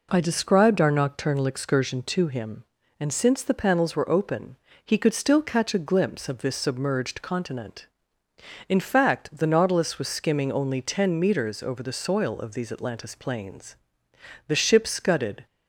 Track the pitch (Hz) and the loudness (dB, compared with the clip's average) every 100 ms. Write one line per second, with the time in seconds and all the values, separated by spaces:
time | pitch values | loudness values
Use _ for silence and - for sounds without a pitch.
0 | _ 185 165 - - 196 226 185 151 147 | _ 0 0 -4 4 6 6 6 4 4
1 | 139 - 156 139 135 - - 139 131 127 | 0 -2 -2 0 -2 -4 0 2 2 -6
2 | 123 - 170 127 110 110 - _ _ _ | -4 -2 -2 -2 -8 -12 -18 _ _ _
3 | 147 - 240 262 - - 202 170 170 165 | -6 2 2 2 -2 0 2 2 2 0
4 | - 170 202 117 104 127 _ _ - 214 | 2 0 0 -6 -8 -18 _ _ -2 2
5 | 226 - - 302 302 233 220 196 147 190 | 2 2 2 2 4 -2 0 -4 0 2
6 | 127 - - 127 135 - - 127 139 131 | 2 -4 -10 -4 -4 -2 -4 -2 -2 -2
7 | 123 - - 180 175 127 101 - - _ | -4 -8 -6 -6 -4 -10 -10 -16 -20 _
8 | _ _ _ _ - - - 190 - 262 | _ _ _ _ -20 -20 0 0 2 2
9 | 254 127 - 151 160 160 185 180 160 - | 2 0 -6 -2 2 4 4 2 0 -6
10 | 139 - 165 147 139 131 139 131 - - | -8 -4 -2 0 0 -2 -2 -4 -4 0
11 | 196 160 185 180 110 - - 123 127 123 | 0 2 2 2 -2 -4 -8 -6 -8 -6
12 | - 196 156 104 113 117 113 - 120 113 | -2 -2 -2 -4 -6 -6 -6 -6 -6 -8
13 | 117 - 143 120 98 - - - _ _ | -12 -10 -8 -6 -8 -14 -20 -20 _ _
14 | _ _ - - - 151 - 220 220 - | _ _ -20 -20 -4 0 6 4 4 -4
15 | - 165 110 - - _ | 0 0 -2 -8 -18 _